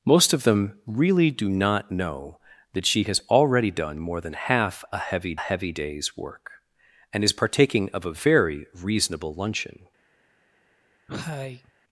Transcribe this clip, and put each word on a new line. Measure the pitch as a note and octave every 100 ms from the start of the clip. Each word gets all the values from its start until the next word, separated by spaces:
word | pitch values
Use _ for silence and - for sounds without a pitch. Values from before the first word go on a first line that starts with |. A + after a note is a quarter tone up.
Most | - E3 -
of | D3
them | A#2+ G#2 G2+ - -
really | A2 F3 F#3 D#3+
do | B2+ G2+
not | F#2+ G2+ G#2 -
know | F#2 F2 C#2 C#2+ - _ - _
that | F#2+ F2+
she | A2+
has | G2+ F#2+ -
already | B2 D3 B2 A2
done | E2+ D#2 D2+
more | E2 E2+
than | E2
half | D2+ - B2+ G2+ - -
a | E2+
heavy | - F#2 F2+ E2
heavy | - F#2+ F#2
day's | D#2 D2 D2 C#2+ -
work, | C#2+ - - - _ _ _ _ _
and | G#2
is | G#2
partaking | - A2 - C#3 A2+ G2
of | G2
a | F2
very | D#2+ D3 D#3 F2 D2 -
reasonable | F2 F#2 G#2+ - D#2 D#2+
luncheon. | D#2 G2+ G#2+ - - G2 _ _ _ _ _ _ _ _ _ _ _ _ - D#3+ D3 C3+ B2+ _ _ _